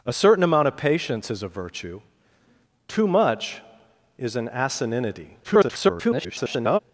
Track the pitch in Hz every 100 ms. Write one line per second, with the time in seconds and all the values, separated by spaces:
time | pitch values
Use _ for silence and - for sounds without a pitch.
0 | - - 202 202 175 151 143 - 147 160
1 | - 113 - 104 98 92 87 - 87 92
2 | _ _ _ _ _ _ _ _ - -
3 | 214 185 175 110 - - - - _ _
4 | _ - 120 120 113 123 131 - 120 120
5 | 117 95 78 - - 208 196 - - 85
6 | 233 233 - - 131 131 117 208 _